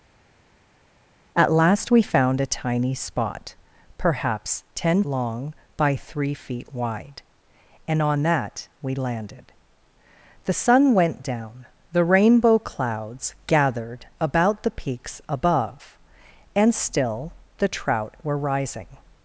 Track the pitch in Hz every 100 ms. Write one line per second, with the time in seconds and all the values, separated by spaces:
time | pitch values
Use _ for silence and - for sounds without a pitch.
0 | _ _ _ _ _ _ _ _ _ _
1 | _ _ _ 170 160 160 165 202 - 240
2 | 214 151 131 131 139 - 127 120 127 131
3 | - - 110 - - - _ _ _ -
4 | 175 131 131 107 - - _ - 165 180
5 | 147 131 120 113 143 - _ - 147 135
6 | - 147 143 143 - 123 - 123 120 110
7 | 78 139 _ _ _ _ _ _ - 156
8 | 151 147 156 160 104 - - _ 135 135
9 | 127 117 107 135 - _ _ _ _ _
10 | _ _ - - - 180 - 254 285 214
11 | 170 - - 120 110 123 123 _ _ 175
12 | 170 190 214 240 226 220 - - 123 107
13 | 110 127 - - - 156 139 120 113 123
14 | - _ 156 165 180 214 233 - - 120
15 | - - - 139 170 156 110 120 - _
16 | _ - - - _ 202 220 - - -
17 | 123 110 160 - - _ 196 - - 113
18 | 110 - 151 143 143 139 135 - 90 -
19 | _ _